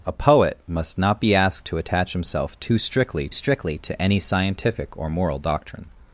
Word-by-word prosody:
A -, -, -3 dB
poet -, -, +4 dB
must 80 Hz, -1 st, -4 dB
not 100 Hz, +2 st, +1 dB
be 105 Hz, -3 st, +4 dB
asked 95 Hz, -1 st, +2 dB
to 85 Hz, -, -5 dB
attach 90 Hz, +2 st, -2 dB
himself 85 Hz, -2 st, -2 dB
too 115 Hz, -, +1 dB
strictly 95 Hz, -, 0 dB
strictly 90 Hz, -, -1 dB
to -, -, -7 dB
any 100 Hz, +2 st, +3 dB
scientific 100 Hz, +5 st, -1 dB
or 80 Hz, -, -6 dB
moral 80 Hz, -3 st, -2 dB
doctrine. 75 Hz, +1 st, -5 dB
90 Hz, 175 wpm, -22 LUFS, 80-100 Hz, -, poet